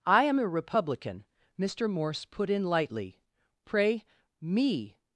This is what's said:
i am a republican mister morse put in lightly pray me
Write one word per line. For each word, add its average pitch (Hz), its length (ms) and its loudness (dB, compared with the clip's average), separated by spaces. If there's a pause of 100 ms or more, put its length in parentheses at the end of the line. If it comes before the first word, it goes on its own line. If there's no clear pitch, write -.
i 208 160 6
am 277 160 2
a 233 80 0
republican 151 760 -2 (340)
mister 196 280 -2
morse 156 380 -4
put 202 240 -6
in 202 140 2
lightly 147 580 -2 (440)
pray 214 380 0 (380)
me 175 560 -2 (180)